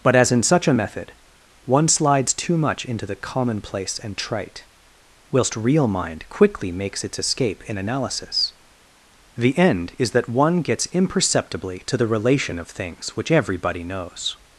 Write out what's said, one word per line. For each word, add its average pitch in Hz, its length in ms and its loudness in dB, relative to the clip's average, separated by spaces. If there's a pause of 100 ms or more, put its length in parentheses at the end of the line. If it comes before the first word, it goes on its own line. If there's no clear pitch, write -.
But 127 120 4
as 123 160 6
in 120 120 4
such 175 240 4
a 156 60 6
method 101 420 -2 (520)
one 143 220 4
slides 143 460 2
too - 240 -2
much 135 260 -2
into 110 220 -6
the 98 120 -8
commonplace 107 840 -4
and 104 160 -8
trite, - 480 -8 (640)
whilst 127 260 2
real 127 320 2
mind 85 400 -4
quickly 202 440 2
makes 98 320 -6
its - 160 -8
escape - 460 -2
in 107 120 -6
analysis, 113 760 -4 (840)
the 120 180 2
end 120 440 2
is 120 120 2
that 120 160 2
one 151 360 2
gets - 240 -2
imperceptibly 127 1000 -2
to - 100 -2
the 113 120 2
relation 123 500 0
of 123 120 -10
things 87 400 -10
which - 200 -6
everybody 87 540 0
knows. 90 560 -8 (180)